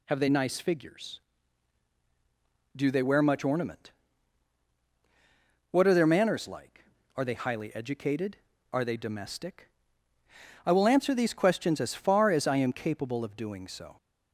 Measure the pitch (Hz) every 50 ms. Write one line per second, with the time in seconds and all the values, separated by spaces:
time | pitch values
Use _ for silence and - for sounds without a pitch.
0 | _ - 147 135 143 139 139 143 131 123 - - - 185 175 135 - - - -
1 | - - - - _ _ _ _ _ _ _ _ _ _ _ _ _ _ _ _
2 | _ _ _ _ _ _ _ _ _ _ _ _ _ _ _ 135 139 135 131 135
3 | 127 131 139 147 147 147 139 139 - 139 139 170 160 95 78 _ _ - _ _
4 | _ _ _ _ _ _ _ _ _ _ _ _ _ _ _ _ _ _ _ _
5 | _ _ _ _ _ _ _ _ _ _ _ _ _ _ - 175 185 196 185 175
6 | 165 156 160 185 220 220 170 120 - 98 90 73 69 _ _ - _ _ _ _
7 | _ _ _ - 135 123 117 - - 127 120 107 107 107 - 110 113 131 143 _
8 | - 147 143 147 185 208 - _ _ _ _ _ _ _ - 127 123 117 117 113
9 | 113 113 107 104 98 - - - - 180 _ - - _ _ _ _ _ _ _
10 | _ _ _ _ _ _ _ - - - - - _ 175 175 190 196 220 262 285
11 | - - 269 240 240 214 - - - 185 170 - - 180 160 - 131 - - -
12 | - 196 190 208 220 214 175 147 - 156 135 139 135 127 - - - 165 151 -
13 | 143 123 123 120 117 104 101 107 113 107 101 92 92 92 - - 87 78 76 _
14 | _ _ _ _ _ _